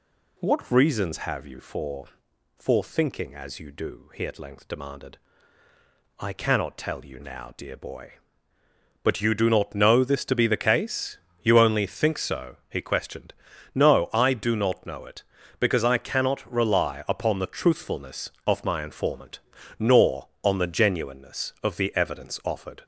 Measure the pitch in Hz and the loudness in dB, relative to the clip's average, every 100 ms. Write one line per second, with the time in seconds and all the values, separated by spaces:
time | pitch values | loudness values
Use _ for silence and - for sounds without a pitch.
0 | _ _ _ _ 175 302 - 123 156 113 | _ _ _ _ -2 -2 2 4 4 2
1 | 90 78 - 73 71 65 - 90 76 69 | -2 -4 -6 -8 -10 -16 -10 -6 -6 -8
2 | 67 _ _ _ _ _ - 113 - - | -12 _ _ _ _ _ 2 2 2 -2
3 | 156 - 76 73 69 - 76 73 80 64 | -2 -2 -8 -10 -12 -12 -14 -8 -8 -8
4 | 67 - 80 - 71 69 - 73 71 69 | -20 -8 -8 -8 -14 -14 -12 -10 -10 -12
5 | 69 - _ _ _ _ _ _ _ _ | -16 -20 _ _ _ _ _ _ _ _
6 | _ _ 101 95 - 123 78 - - 73 | _ _ -8 -4 0 0 0 -6 -6 -6
7 | 67 65 71 65 60 - 69 65 - 65 | -10 -14 -12 -12 -14 -14 -14 -12 -12 -12
8 | 62 - _ _ _ _ _ _ _ _ | -16 -20 _ _ _ _ _ _ _ _
9 | 110 - 107 107 113 110 101 101 104 123 | 0 2 -2 2 4 2 2 2 4 4
10 | 127 139 - 120 113 107 110 120 226 - | 2 -2 0 2 2 2 2 0 -2 -8
11 | - - _ _ 110 117 113 107 98 - | -10 -14 _ _ 4 6 6 2 -2 0
12 | 156 156 - 67 64 - _ 92 - 98 | 0 0 -6 -6 -8 -16 _ -8 -2 -4
13 | - 80 - - - - - 131 151 113 | -4 -16 -16 -20 -20 -20 -8 4 6 6
14 | 85 113 127 120 117 113 98 - 87 71 | 2 2 2 2 -2 0 -2 -4 -8 -12
15 | - - _ _ - - 120 123 117 123 | -12 -18 _ _ -20 -4 0 2 2 0
16 | - 131 131 139 - 120 113 98 78 69 | 0 0 0 -2 -4 0 2 2 2 -4
17 | 78 - 113 98 95 - 175 160 - 78 | -4 0 0 0 -2 0 0 0 -4 -8
18 | 67 - - _ - 98 101 82 76 - | -8 -12 -14 _ 0 0 0 -4 -6 -4
19 | - 67 71 - _ - - - 110 123 | -4 -4 -14 -20 _ -20 -20 -4 6 8
20 | 90 65 - _ 101 98 87 82 107 90 | 6 2 -10 _ 0 0 -2 2 2 2
21 | 69 67 67 - - _ 107 95 98 - | -6 -10 -16 -12 -12 _ -6 -2 -2 0
22 | 85 73 67 - 85 76 - 69 | -2 -4 -12 -8 -6 -6 -10 -16